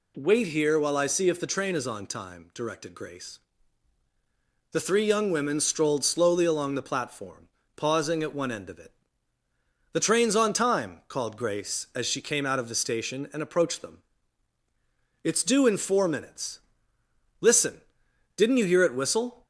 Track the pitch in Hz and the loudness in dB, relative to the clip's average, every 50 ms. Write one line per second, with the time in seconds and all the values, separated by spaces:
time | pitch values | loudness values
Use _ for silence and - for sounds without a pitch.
0 | _ _ _ - 135 170 214 240 226 170 147 156 151 151 156 156 147 147 143 143 | _ _ _ -4 2 2 2 2 2 0 -2 0 0 2 2 2 0 0 0 0
1 | 143 139 - - 190 180 165 - 170 143 - 190 196 190 180 156 117 127 110 104 | 0 0 0 2 2 0 0 0 -6 -6 -4 -4 -2 -2 -2 -4 -4 -4 -6 -8
2 | 98 - - 117 98 90 87 87 82 87 _ - 120 110 95 - - 92 87 - | -10 -10 -10 -10 -10 -12 -14 -18 -20 -18 _ -8 -8 -8 -8 -12 -16 -18 -14 -14
3 | 101 87 87 87 - - - - _ _ _ _ _ _ _ _ _ _ _ _ | -14 -14 -14 -16 -16 -18 -18 -20 _ _ _ _ _ _ _ _ _ _ _ _
4 | _ _ _ _ _ _ _ _ _ _ _ _ _ _ - 165 - - 180 208 | _ _ _ _ _ _ _ _ _ _ _ _ _ _ -4 -4 -2 2 0 2
5 | 220 208 208 208 214 202 170 151 143 147 147 151 - - - - 160 147 147 143 | 2 2 2 2 2 0 0 0 0 -2 -2 0 -2 -2 0 0 2 2 2 2
6 | - - - 165 175 175 175 180 170 170 160 151 143 139 139 135 - - 151 131 | 0 -2 2 4 4 4 4 4 2 2 2 0 -2 -2 -4 -6 -4 -4 -4 -4
7 | 120 - - - 98 90 80 78 82 _ _ _ _ _ _ - 156 151 156 165 | -4 -6 -10 -16 -16 -16 -16 -20 -20 _ _ _ _ _ _ -2 0 2 2 2
8 | 147 151 170 160 156 147 - 143 135 127 117 104 95 92 87 - 85 - _ _ | 2 0 -2 -2 -2 -4 -4 -6 -4 -4 -6 -8 -10 -12 -16 -18 -20 -20 _ _
9 | _ _ _ _ _ _ _ _ _ _ _ _ _ _ _ _ _ _ - 165 | _ _ _ _ _ _ _ _ _ _ _ _ _ _ _ _ _ _ -4 -2
10 | - - 220 233 240 226 190 220 220 214 202 - 226 247 226 165 117 95 87 - | 2 2 4 4 4 4 4 2 2 2 2 2 2 2 2 0 -2 -6 -12 -18
11 | _ _ - 139 120 110 104 107 120 107 101 104 98 - - - - _ _ 127 | _ _ -4 -4 -4 -4 -4 -4 -4 -2 -2 -4 -6 -6 -8 -8 -8 _ _ -4
12 | 117 - - 139 - - 151 147 139 135 135 131 120 117 113 - - - 120 113 | -4 -2 -4 -4 -4 -4 -4 -2 0 0 -2 -2 -2 -4 -4 -4 -2 -2 -2 -4
13 | 110 - 131 131 143 - - 151 156 - - 175 170 165 - - - 87 82 _ | -4 -6 -8 -8 -10 -8 -8 -8 -8 -2 2 2 2 2 0 -10 -10 -18 -18 _
14 | _ _ _ _ _ _ _ _ _ _ _ _ _ _ _ _ _ _ _ _ | _ _ _ _ _ _ _ _ _ _ _ _ _ _ _ _ _ _ _ _
15 | _ _ _ _ _ 170 160 - - 175 247 285 269 240 202 - - - 196 196 | _ _ _ _ _ -2 -2 -2 0 2 4 4 6 4 4 2 -2 0 2 2
16 | 196 175 151 117 - - _ - - - - - _ _ _ _ _ _ _ _ | 2 2 0 -4 -6 -10 _ -12 -10 -10 -10 -14 _ _ _ _ _ _ _ _
17 | _ _ _ _ _ _ _ _ 165 220 226 - - 131 - - _ _ _ _ | _ _ _ _ _ _ _ _ 6 6 6 6 2 0 -4 -10 _ _ _ _
18 | _ _ _ _ _ _ _ - 208 226 269 254 214 175 180 185 185 156 120 127 | _ _ _ _ _ _ _ 2 2 4 4 2 4 4 6 6 4 4 2 -2
19 | 135 - - 220 240 247 - - _ | -2 0 0 -2 -2 -2 -8 -14 _